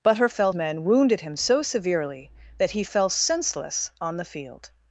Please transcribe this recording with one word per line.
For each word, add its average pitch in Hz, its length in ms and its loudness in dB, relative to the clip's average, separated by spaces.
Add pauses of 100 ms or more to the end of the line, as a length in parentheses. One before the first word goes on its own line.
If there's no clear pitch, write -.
But 220 140 6
her 240 120 4
fell 190 260 0
men 160 300 -4
wounded 226 380 4
him 151 140 -10
so 277 280 0
severely 160 640 -4 (280)
that 175 120 0
he 208 140 -2
fell 190 260 2
senseless - 800 -4 (100)
on 170 160 -4
the 175 140 -8
field. 131 400 -14 (200)